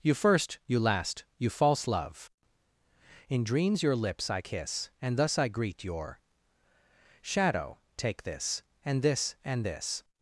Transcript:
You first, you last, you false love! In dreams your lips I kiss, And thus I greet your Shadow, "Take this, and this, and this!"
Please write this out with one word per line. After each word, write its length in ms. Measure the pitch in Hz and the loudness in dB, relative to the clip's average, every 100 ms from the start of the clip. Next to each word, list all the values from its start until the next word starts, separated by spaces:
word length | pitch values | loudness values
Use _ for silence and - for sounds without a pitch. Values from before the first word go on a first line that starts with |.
You 100 | 151 | 2
first, 460 | 143 214 180 - - | 4 6 4 2 -10
you 140 | - 123 | -2 2
last, 460 | 113 98 - - - _ | 4 2 -2 -8 -14 _
you 120 | 120 | -2
false 380 | - 147 143 - | 4 4 4 0
love! 440 | 95 73 - - _ _ _ _ _ _ _ - - - | -2 -4 -12 -20 _ _ _ _ _ _ _ -20 -20 -4
In 140 | 131 | -2
dreams 400 | 110 135 185 208 | 0 0 2 2
your 120 | 151 | 2
lips 340 | 123 107 87 - | 2 -2 -4 -4
I 120 | 95 | -4
kiss, 500 | - 92 73 - - _ | -4 -8 -6 -8 -8 _
And 160 | 127 123 | -2 2
thus 200 | 151 - | 2 2
I 120 | 131 | 0
greet 340 | 107 110 - | 0 -4 -4
your 360 | 95 82 78 - _ _ _ _ _ _ _ _ _ _ | -6 -6 -6 -12 _ _ _ _ _ _ _ _ _ _
Shadow, 580 | - 202 190 90 71 - _ - | -4 2 2 2 -4 -12 _ -4
"Take 260 | 117 - | -4 -4
this, 400 | - 71 - - _ _ | -8 -6 -6 -6 _ _
and 180 | 143 135 | -2 2
this, 320 | 143 135 - - | 2 2 -4 -6
and 220 | 139 123 | -6 -2
this!" 400 | 101 - - - _ _ | -2 -4 -8 -8 _ _